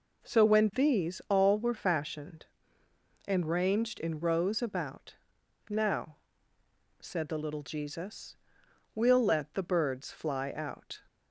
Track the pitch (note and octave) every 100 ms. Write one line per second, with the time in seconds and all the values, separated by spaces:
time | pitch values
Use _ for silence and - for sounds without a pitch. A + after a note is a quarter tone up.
0 | _ _ - A3+ G#3+ G#3+ G#3+ - D4 A#3
1 | E3 - - G3 F#3+ G#3 A#3+ A3+ F#3+ D#3+
2 | D3 - D3 D#3 - _ _ _ _ _
3 | _ _ - F#3+ D#3 F3 F#3 G3+ A3+ -
4 | E3 D#3 E3+ E3 F3+ A3 A#3 F3+ C#3+ -
5 | - - _ _ _ _ - G#3 G#3+ C3+
6 | D#3 - _ _ _ _ _ _ _ _
7 | - E3+ D3+ D#3 D3+ D3 D3 D3+ D3 E3
8 | G3 - - - _ _ _ _ _ -
9 | A#3+ B3+ A3 D#3 C#3+ - F#3 F3+ D3 C3
10 | - - D#3+ C3+ C#3 - D3+ - _ -
11 | _ _ _